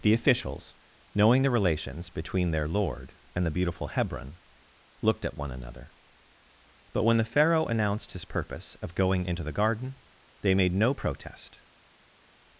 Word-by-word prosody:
The 105 - +5
officials, 125 +2 +1 0.4
knowing 110 +5 +6
the 135 0 +3
relations 85 - 0
between 90 +2 -1
their 75 -1 0
lord 80 -8 -2 0.2
and 90 0 +1
the 85 - 0
beautiful 85 0 -2
Hebron, 70 +6 -3 0.6
looked - - +1
at - - -4
one 75 -2 -5
another. 60 +1 -11 1.0
But - - +1
when 115 +1 +5
the 115 - +3
pharaoh 155 +7 +4
announced 105 -2 0
his - - -4
purpose - - -4
of 85 - -8
going 95 -1 +2
into 85 -2 -3
the 75 - -4
garden 115 +7 0 0.5
they 95 -2 +4
made 90 -2 +3
no 110 +7 +4
protest. 140 - -6
95 Hz, 150 wpm, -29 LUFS, 80-115 Hz, 1.0 s, knowing